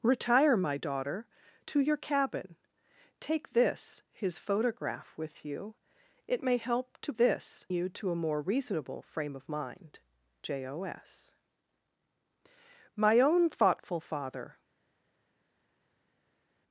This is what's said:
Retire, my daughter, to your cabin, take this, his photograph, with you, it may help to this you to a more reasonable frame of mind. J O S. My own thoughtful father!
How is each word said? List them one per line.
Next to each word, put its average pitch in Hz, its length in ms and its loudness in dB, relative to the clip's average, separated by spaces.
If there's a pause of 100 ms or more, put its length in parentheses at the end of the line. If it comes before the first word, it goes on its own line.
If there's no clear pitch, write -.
Retire, 247 560 4
my 151 200 0
daughter, 143 500 -4 (400)
to 294 140 0
your 294 160 2
cabin, 277 580 -2 (640)
take - 340 -4
this, - 500 0 (100)
his 185 260 -4
photograph, 202 760 -2
with - 280 -10
you, 156 300 -8 (540)
it 254 120 0
may 254 160 0
help 247 440 -4
to 269 160 -6
this - 540 0
you 180 180 0
to 185 220 -4
a 170 100 0
more 151 200 0
reasonable 156 600 -2
frame 147 340 -6
of 135 140 -14
mind. 151 520 -8 (420)
J 135 240 -6
O 147 160 -6
S. - 500 -12 (1600)
My 214 240 6
own 330 300 6
thoughtful 180 520 2
father! 139 580 -8 (2000)